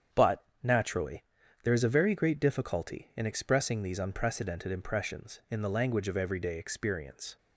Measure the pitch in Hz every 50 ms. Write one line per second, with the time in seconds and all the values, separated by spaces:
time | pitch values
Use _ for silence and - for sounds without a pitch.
0 | _ _ _ - 120 90 - - _ _ _ _ - 123 123 117 107 - - 87
1 | 78 67 73 - _ _ _ _ _ _ _ _ - 120 120 117 123 113 123 147
2 | 180 214 208 - 165 160 156 143 - 143 - - 127 - - 87 - - - -
3 | - _ _ - 127 120 - - - - 131 135 - - 120 107 101 92 90 95
4 | 95 95 98 - - 117 - - 101 95 87 85 - 95 95 92 - - 113 104
5 | 92 - - 80 - - - - _ _ 117 110 104 101 98 113 123 127 117 107
6 | 98 101 90 98 92 90 98 90 85 87 82 82 - - - - - 107 95 82
7 | 71 67 - - - - - _ _ _ _